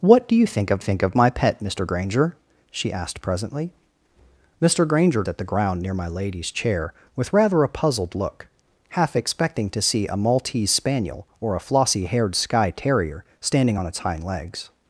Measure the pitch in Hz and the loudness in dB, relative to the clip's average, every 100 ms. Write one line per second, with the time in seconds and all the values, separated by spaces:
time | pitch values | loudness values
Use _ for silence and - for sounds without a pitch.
0 | 180 240 - 226 220 - 98 98 - 95 | 8 6 8 4 4 2 0 0 0 0
1 | 95 123 123 - 117 - 101 - 90 87 | 2 4 4 4 0 0 -8 -4 -4 -4
2 | 98 113 160 - _ _ _ - 113 92 | -2 0 0 -2 _ _ _ -8 -6 -4
3 | 87 - - 90 101 143 170 _ _ _ | -8 -8 -4 -4 -4 -6 -8 _ _ _
4 | _ _ _ _ _ _ 170 - 160 156 | _ _ _ _ _ _ 2 2 2 4
5 | 180 113 92 82 95 98 101 90 92 92 | 4 2 -2 -4 -2 0 0 -2 -4 -4
6 | 85 87 98 90 82 - 120 92 76 _ | -4 -6 -6 -6 -8 -4 -2 -2 -4 _
7 | _ - 123 202 214 175 139 - 156 117 | _ -6 0 2 4 4 0 0 -2 0
8 | 90 95 92 _ - _ _ _ _ - | -4 -4 -6 _ -20 _ _ _ _ -2
9 | 165 123 - - 160 - 101 107 - 113 | 0 0 -4 -2 -2 -2 -4 -2 -2 -2
10 | 101 98 110 127 - 123 101 - 135 135 | -2 0 2 2 0 -4 -2 -2 -2 -2
11 | 87 - - _ 113 90 - 135 131 101 | -4 -8 -16 _ -4 -4 0 2 2 0
12 | 90 120 107 - - 117 98 - 139 131 | -2 0 0 -2 0 0 0 -2 0 0
13 | 80 73 - _ - 143 127 101 87 - | 0 -6 -16 _ -2 2 2 0 -4 -4
14 | 92 82 85 90 82 - - _ | -6 -4 -6 -6 -8 -14 -16 _